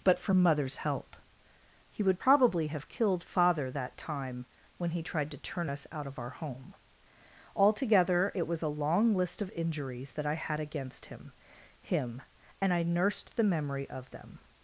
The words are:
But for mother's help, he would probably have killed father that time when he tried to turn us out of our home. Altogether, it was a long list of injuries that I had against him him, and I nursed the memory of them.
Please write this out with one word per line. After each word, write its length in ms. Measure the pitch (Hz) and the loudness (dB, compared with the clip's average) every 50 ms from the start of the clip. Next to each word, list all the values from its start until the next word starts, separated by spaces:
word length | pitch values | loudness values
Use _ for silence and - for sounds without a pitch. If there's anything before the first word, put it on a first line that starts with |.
| _ | _
But 160 | 190 - - | 4 4 4
for 140 | - - | 2 2
mother's 460 | 180 185 180 175 156 147 139 131 - - | 4 6 6 6 6 4 2 -2 -4 -2
help, 380 | - 151 139 127 - - - - - _ - _ _ - - - - _ _ - _ _ | -2 -2 -2 -2 -4 -10 -20 -20 -20 _ -20 _ _ -20 -20 -20 -20 _ _ -20 _ _
he 100 | - - | -4 0
would 180 | 196 190 185 | 2 2 2
probably 500 | - - 262 277 285 262 214 175 170 156 | 2 4 4 6 6 6 4 4 0 -2
have 220 | 151 147 143 - _ | -2 -4 -6 -8 _
killed 340 | - - 226 208 185 175 - | -2 0 2 2 2 0 -2
father 480 | - - - 175 180 165 160 135 131 | -2 2 4 4 4 4 2 -2 -2
that 260 | 131 143 127 - - | -2 -4 -4 -4 -8
time 480 | - - - 151 143 135 131 123 123 127 _ _ _ - _ _ | -10 -8 -6 -4 -4 -4 -4 -6 -8 -10 _ _ _ -20 _ _
when 140 | _ 175 170 | _ -4 -2
he 100 | 156 170 | -2 -2
tried 300 | 160 - - 160 147 151 | -4 -2 -2 -2 -2 -2
to 60 | 156 | -6
turn 340 | 139 - - - 175 170 156 | -10 -10 -8 -4 -4 -2 -2
us 180 | 143 143 - - | -4 -6 -8 -8
out 140 | - 156 143 | -8 -6 -6
of 120 | 139 135 - | -6 -6 -6
our 120 | 120 123 | -8 -8
home. 440 | - - 160 143 123 131 131 151 - - _ _ _ _ _ - - - - - - - - - - | -6 -6 -6 -6 -6 -8 -12 -16 -18 -20 _ _ _ _ _ -20 -20 -20 -20 -20 -20 -20 -20 -10 0
Altogether, 760 | - 196 208 214 - 269 214 214 190 180 180 180 175 185 208 - | 4 4 4 4 2 2 4 6 6 6 4 2 2 2 2 0
it 120 | 196 156 | -2 0
was 160 | 127 170 156 | 0 0 -2
a 60 | 170 151 | -2 -2
long 460 | 151 151 147 147 165 196 226 233 208 | -2 0 0 2 2 4 4 4 4
list 260 | 185 180 175 - - | 2 0 0 -2 -6
of 120 | 202 185 - | -6 -6 -2
injuries 580 | 170 165 165 151 151 139 131 123 123 135 - | -2 -2 -2 -2 -2 -4 -4 -6 -6 -8 -6
that 140 | - - 147 | -6 -2 -2
I 80 | 147 156 | -2 -2
had 240 | 151 - - 151 151 | -2 -2 -4 -2 -4
against 480 | 156 147 - 147 131 131 - - - | -4 -4 -4 -6 -6 -6 -8 -10 -10
him 240 | - 127 - - 143 - - - - - - - - - _ | -12 -12 -12 -12 -16 -18 -20 -20 -20 -20 -20 -20 -20 -20 _
him, 420 | - - - 151 131 120 117 127 - _ _ _ - - - _ | -4 0 0 0 0 -2 -6 -10 -12 _ _ _ -20 -20 -6 _
and 100 | 196 190 | 0 0
I 100 | 180 175 | 2 2
nursed 540 | 170 170 170 175 180 208 - - - - - | 0 0 2 2 2 2 0 -2 -10 -6 -2
the 60 | - | 0
memory 460 | 220 208 175 156 147 143 139 139 139 - | 2 2 2 0 0 -2 -4 -4 -6 -6
of 180 | 135 131 127 - | -8 -10 -10 -10
them. 280 | - - - - - - - - _ _ | -14 -14 -14 -14 -18 -18 -20 -20 _ _